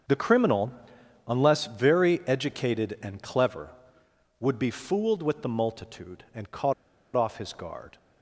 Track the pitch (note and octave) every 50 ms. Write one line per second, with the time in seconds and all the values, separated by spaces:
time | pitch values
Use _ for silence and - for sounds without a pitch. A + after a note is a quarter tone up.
0 | _ - C#3 - - - A3+ B3+ B3 F3 A2+ G2 G2+ B2+ C3 - - - - -
1 | - - _ _ _ - A#2+ B2+ C#3 D3+ D3+ D3 - A2 A#2 G2+ A#2+ C#3 D#3+ F3+
2 | F3+ F3 F3 E3 - - C3 C3 C3+ C#3+ - - - B2 A#2 A2 A2 G2+ G#2 -
3 | - G2+ G2 G2 - - - B2+ B2+ B2 - E2 D2+ - - - - - _ _
4 | _ _ _ _ _ _ _ _ E3+ C#3 B2+ G#2+ C3 A#2+ - - - - F#3+ G3+
5 | G#3+ A3+ A3 F3+ E3 D3+ D3 D3+ - B2+ A2+ A2+ A2+ A2+ - - A2 - - -
6 | F#2 F2 F2+ - - _ _ A2+ G#2 - - - - C#3 C3+ _ _ _ _ _
7 | _ _ - B2+ A#2 G#2+ - - G#2 - - - F2+ E2 D#2+ - - - - _
8 | _ _ _ _